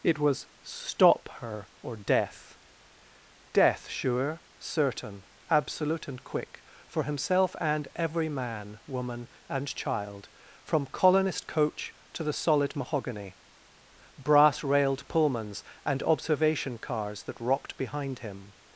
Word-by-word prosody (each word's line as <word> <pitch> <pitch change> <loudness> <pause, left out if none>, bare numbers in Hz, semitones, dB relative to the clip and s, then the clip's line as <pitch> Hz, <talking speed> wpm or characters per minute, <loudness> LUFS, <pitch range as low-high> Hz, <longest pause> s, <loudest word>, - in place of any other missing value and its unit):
It 165 -2 +4
was 145 -2 +1 0.2
stop - - +4
her, 105 -3 -8 0.2
or 120 - -6
death; 105 -2 -1 1.0
death, - - +5
sure, 135 +6 -1 0.2
certain, 110 - -2 0.2
absolute 155 +1 +1
and 130 -2 -8
quick, - - -7 0.2
for - - -1
himself 185 +6 +2
and 150 -3 0
every 165 -1 0
man, 115 -7 -5
woman 125 -3 -5 0.2
and 140 0 -3
child, 100 -6 -4 0.3
from 145 -3 0
colonist 185 +4 +4
coach 150 -1 0 0.2
to 165 - -4
the 150 -1 -1
solid 145 -3 +3
mahogany, 125 - -4 0.8
brass 150 +2 +6
railed 140 -1 +2
Pullmans 120 -10 0 0.2
and 140 -2 0
observation 155 -5 +1
cars 105 -5 -4
that - - -9
rocked 130 +4 -1
behind 135 0 -4
him. 100 -2 -11
140 Hz, 120 wpm, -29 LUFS, 115-150 Hz, 1.0 s, brass